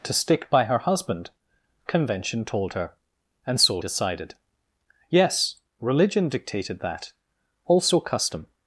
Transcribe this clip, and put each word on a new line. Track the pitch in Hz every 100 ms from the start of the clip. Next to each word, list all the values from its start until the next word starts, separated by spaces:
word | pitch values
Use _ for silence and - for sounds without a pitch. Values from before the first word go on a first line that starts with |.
To | -
stick | - - 160 -
by | 135
her | 113 120
husband, | - - - 87 - _ _ _ _ _ -
convention | 175 131 98 - 117
told | 107 107 95
her; | 95 85 _ _ _ _ _
and | - 127
so | - 110
decided. | 110 - 98 85 82 - _ _ _ _ _ _ _
Yes, | 170 185 - - - _ _
religion | 117 139 202 202 170
dictated | 127 - 104 - 92
that, | 87 82 - _ _ _ _ _ -
also | 180 - 170
custom. | - 120 - 80 80 _